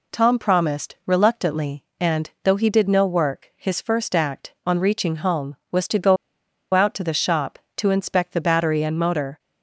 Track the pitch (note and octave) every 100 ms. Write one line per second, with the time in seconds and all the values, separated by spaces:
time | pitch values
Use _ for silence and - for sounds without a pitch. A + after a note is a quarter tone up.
0 | _ - A#3 A#3+ - F3+ E3 D3 - -
1 | - F3+ G#3 - E3 D#3 D3 C#3+ _ _
2 | F3 D#3 D#3 _ F#3+ G3 A3 G#3+ G3 G3
3 | G3 F3 D3 - _ _ - - - A3+
4 | - F3 D3 C3+ - _ - F3 F#3+ G#3+
5 | E3+ D#3+ F#3 E3 C#3 C#3+ _ F3+ - G3+
6 | F#3+ F#3+ _ _ _ _ _ F#3 G3+ -
7 | E3+ D#3 - D#3+ C#3+ - _ - G3+ G3
8 | - F#3 E3+ F3 E3 E3 E3 D#3 D#3 D#3+
9 | E3+ D#3+ C#3 D3 _ _